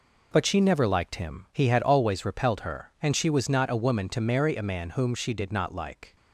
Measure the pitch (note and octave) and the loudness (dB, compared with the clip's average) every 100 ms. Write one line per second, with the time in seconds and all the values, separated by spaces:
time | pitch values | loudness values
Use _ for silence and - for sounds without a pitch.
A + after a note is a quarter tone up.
0 | _ _ _ D#3+ - G3 F#3+ D#3 A2+ F#2 | _ _ _ 2 4 4 4 4 4 2
1 | E2+ - E2 E2 - - B2+ A#2+ - C#3+ | 0 -6 -8 -10 -10 0 4 4 4 4
2 | A2 F#2+ G#2 - B2+ G2+ E2+ C#2 - _ | 2 -2 -6 -2 -2 -2 -6 -10 -12 _
3 | D3+ C3+ E3 D3 B2 C3+ C3 A#2 B2 A2+ | -2 0 2 0 2 0 0 0 0 0
4 | F#2+ - A2 B2+ D3+ C#3 G#2 F#2 E2+ C3+ | -2 -2 0 0 0 -2 -4 -4 -6 -2
5 | B2+ A#2+ - G#2 G2 G2+ F2+ F2 D2+ - | -2 -2 -4 -4 -4 -4 -4 -6 -10 -12
6 | - _ _ | -20 _ _